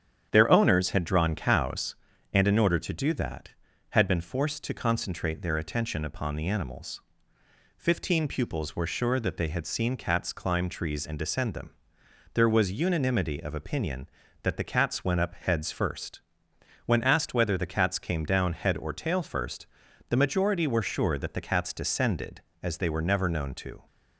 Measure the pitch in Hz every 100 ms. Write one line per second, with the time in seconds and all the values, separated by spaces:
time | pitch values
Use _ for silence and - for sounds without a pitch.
0 | _ _ _ 107 113 180 175 90 92 98
1 | 87 92 82 80 - 101 65 - - -
2 | _ _ _ 98 98 104 104 85 - 90
3 | 139 151 65 64 - - _ _ _ 113
4 | 98 87 - 131 151 - - - 117 117
5 | - 90 80 78 87 78 78 117 117 80
6 | 78 - 76 76 80 104 71 65 - -
7 | _ _ _ _ _ _ _ _ - 170
8 | - 165 151 - 120 82 78 - 80 -
9 | 120 131 110 - 82 85 - - 113 127
10 | - 87 - - 92 87 90 - 80 73
11 | 82 78 78 - 123 78 - _ _ _
12 | _ - - - 117 110 98 104 180 175
13 | 131 120 78 73 76 76 - 147 92 65
14 | 67 _ _ _ 98 - 92 127 139 -
15 | 92 87 87 - - 82 78 - 92 -
16 | - - _ _ _ _ _ - - 117
17 | 127 151 - 123 107 92 90 - 92 -
18 | - 82 80 95 90 82 98 85 78 -
19 | 160 185 160 69 62 - - _ _ _
20 | - 123 139 190 202 185 156 117 104 -
21 | 101 71 78 - - 90 - - 80 -
22 | 127 82 50 - _ _ 92 - 87 80
23 | 82 98 90 80 69 65 - 52 - _
24 | _